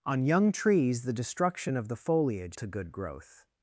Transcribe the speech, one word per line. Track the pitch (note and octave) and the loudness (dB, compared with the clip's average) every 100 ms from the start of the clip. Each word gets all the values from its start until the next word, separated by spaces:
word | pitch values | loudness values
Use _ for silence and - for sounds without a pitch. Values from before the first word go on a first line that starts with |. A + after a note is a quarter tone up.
On | - C3+ | 0 0
young | C3 E3+ G#3 | 4 4 4
trees | - A3 G3 B2 A#2+ | 4 4 4 4 0
the | B2+ | -2
destruction | A#2 A#2+ - F3+ F3+ - C3 | -4 -6 -2 -2 -2 -4 -4
of | G#2+ | -4
the | A#2+ | -6
foliage | - E3 C#3+ G2+ F2+ | 0 2 2 -2 -8
to | - G#2+ | -10 -8
good | G2+ F2 | -6 -8
growth. | F#2+ F#2 C2+ - - _ _ | -8 -8 -10 -16 -20 _ _